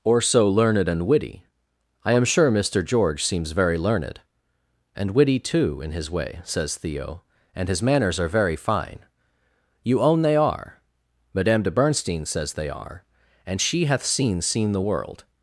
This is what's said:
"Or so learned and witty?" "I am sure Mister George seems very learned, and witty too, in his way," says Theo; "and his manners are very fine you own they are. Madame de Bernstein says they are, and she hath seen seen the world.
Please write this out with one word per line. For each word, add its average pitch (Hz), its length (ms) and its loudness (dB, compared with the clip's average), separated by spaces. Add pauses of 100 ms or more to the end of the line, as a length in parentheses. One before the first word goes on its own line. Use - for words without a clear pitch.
"Or 117 160 4
so 113 300 4
learned 104 400 4
and 85 160 -2
witty?" 107 380 0 (600)
"I 113 100 2
am 123 120 4
sure 139 240 4
Mister 104 320 0
George 85 420 0
seems 82 280 -2
very 85 260 2
learned, 90 420 -2 (760)
and 101 160 -4
witty 135 260 4
too, 107 420 -2
in 78 120 -8
his 78 180 -6
way," 85 340 -6
says 78 320 -4
Theo; 73 460 -8 (320)
"and 92 160 -6
his 92 140 -2
manners 120 360 0
are 85 80 0
very 90 280 0
fine - 500 -6 (760)
you 120 180 0
own 160 220 4
they 151 120 2
are. - 460 -2 (540)
Madame 110 260 2
de 95 80 -2
Bernstein 98 560 0
says 76 280 -6
they 78 140 -6
are, - 360 -12 (420)
and 95 160 -4
she 170 240 0
hath 139 180 0
seen 104 380 0
seen 107 300 0
the 98 100 0
world. 95 460 -4 (180)